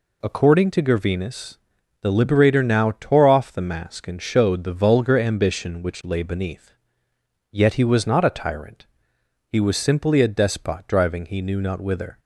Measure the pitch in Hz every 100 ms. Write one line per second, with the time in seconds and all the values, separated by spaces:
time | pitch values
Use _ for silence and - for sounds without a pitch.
0 | _ _ 107 - 143 160 190 180 135 117
1 | 98 92 95 - - - _ _ _ _
2 | 101 101 127 143 143 135 127 110 110 -
3 | - 147 143 135 - - 90 82 87 -
4 | - 90 - 127 107 90 90 87 104 120
5 | 123 131 117 107 98 - 90 85 90 -
6 | 90 85 85 90 92 - _ _ _ _
7 | _ _ _ _ _ 101 107 - 120 120
8 | 107 139 175 - 82 78 69 - - _
9 | _ _ _ _ _ 110 101 95 - 147
10 | 156 151 120 101 101 - - - - 98
11 | 87 87 87 95 95 98 95 92 95 92
12 | - -